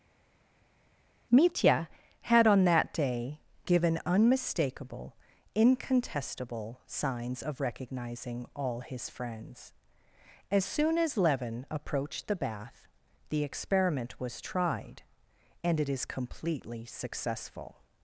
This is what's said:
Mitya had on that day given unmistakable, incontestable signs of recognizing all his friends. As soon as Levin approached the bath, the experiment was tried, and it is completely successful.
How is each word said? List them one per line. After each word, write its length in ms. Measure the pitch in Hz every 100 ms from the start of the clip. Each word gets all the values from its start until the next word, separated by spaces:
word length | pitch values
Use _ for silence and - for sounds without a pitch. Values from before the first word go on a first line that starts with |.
| _ _ _ _ _ _ _ _ _ _ _ _ _
Mitya 560 | 240 339 - 170 131 165 - _ _
had 260 | - 233 226
on 160 | 196
that 280 | 180 165 -
day 480 | - 135 120 120 147 _ - -
given 340 | 175 165 165 -
unmistakable, 1080 | 185 226 262 - - 139 - 131 117 127 - _ _ _
incontestable 1300 | 214 233 254 - 254 - 143 - - 123 117 107 117 _
signs 560 | - 143 120 120 127
of 200 | 135 135
recognizing 880 | 131 - 127 127 120 120 127 120 123
all 260 | - 135 120
his 280 | - 127 -
friends. 640 | - 123 113 110 120 - _ _ _ _ _ - - _
As 120 | 202
soon 340 | - - 311 330
as 200 | 330 -
Levin 480 | 170 135 120 117 135
approached 580 | 151 - 139 143 - -
the 80 | 196
bath, 500 | 127 104 110 - - _ _ _ -
the 120 | 151
experiment 760 | 147 - - 190 185 143 120 -
was 220 | 123 -
tried, 600 | - 185 180 113 - - _ _ _ _ _ _
and 180 | 175 156
it 80 | 139
is 160 | 135
completely 800 | - - 123 - 160 156 - 117
successful. 920 | 117 - 127 - 120 113 - - 69 - _ _